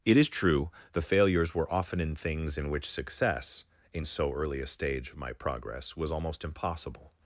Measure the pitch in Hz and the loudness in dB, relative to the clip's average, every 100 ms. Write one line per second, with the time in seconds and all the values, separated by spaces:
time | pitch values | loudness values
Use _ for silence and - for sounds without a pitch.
0 | - 123 147 - 92 73 78 - - 85 | 8 8 6 4 4 4 0 -8 -4 -4
1 | 80 98 98 87 82 82 78 90 92 90 | 2 6 6 4 2 0 0 0 0 -2
2 | 80 78 82 78 78 76 71 76 - - | -2 -2 -4 -2 -2 -2 -2 -2 0 -2
3 | - - 117 65 - - - _ _ 82 | -2 0 0 0 -6 -8 -14 _ _ -6
4 | 82 - 73 67 76 69 65 - 73 67 | -4 0 0 0 -2 -4 -4 -4 -2 -4
5 | 64 78 64 58 76 60 55 62 - - | -6 -12 -12 -6 -6 -6 -8 -8 -8 -4
6 | 78 78 80 78 78 - 92 82 - 62 | -4 -2 -4 -6 -10 -4 -4 -4 -8 -12
7 | - _ | -20 _